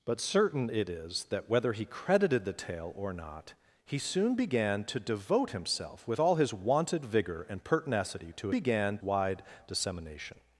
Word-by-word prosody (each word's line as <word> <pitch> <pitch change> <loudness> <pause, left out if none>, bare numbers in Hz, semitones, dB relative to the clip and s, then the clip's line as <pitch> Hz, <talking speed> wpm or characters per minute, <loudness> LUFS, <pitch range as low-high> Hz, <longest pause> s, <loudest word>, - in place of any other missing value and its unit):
But 120 -1 -1
certain 150 - +3
it 105 -4 -1
is 85 0 -4
that - - -5
whether 120 +1 +3
he 110 0 -5
credited 185 - +3
the 100 - -3
tale 85 -1 -8
or 100 -1 -5
not 80 -3 -12 0.3
he 140 - -3
soon 205 - +2
began 110 - +1
to 130 +2 -3
devote 105 -2 +1
himself - - -3
with 115 - -1
all 175 +4 +6
his 145 -8 +3
wonted 150 - +1
vigor 110 -4 -1
and 100 -2 -9
pertinacity 115 - -1
to - - -5
began 105 - +1
wide 95 -1 0 0.3
dissemination. 80 -6 -4
110 Hz, 165 wpm, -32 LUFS, 95-140 Hz, 0.3 s, all